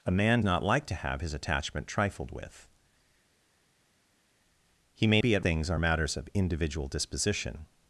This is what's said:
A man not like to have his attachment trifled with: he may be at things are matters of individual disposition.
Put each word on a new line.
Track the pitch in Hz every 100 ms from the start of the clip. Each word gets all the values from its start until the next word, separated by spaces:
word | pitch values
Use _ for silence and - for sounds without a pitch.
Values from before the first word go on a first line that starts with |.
A | -
man | 92 107 120
not | 101 87
like | 95 131 -
to |
have | 82 69 67
his | 82
attachment | 73 - 71 - 76 -
trifled | - 101 - 65
with: | - - - - _ _ _ _ _ _ _ _ _ _ _ _ _ _ _ _ _ _ _ _ _ _
he | - 110
may | 107
be | 120
at | 101
things | 90 80 80
are | 80
matters | 82 80 78 -
of | 78
individual | 101 90 82 80 78 69
disposition. | 76 - 69 104 101 - 65 80 _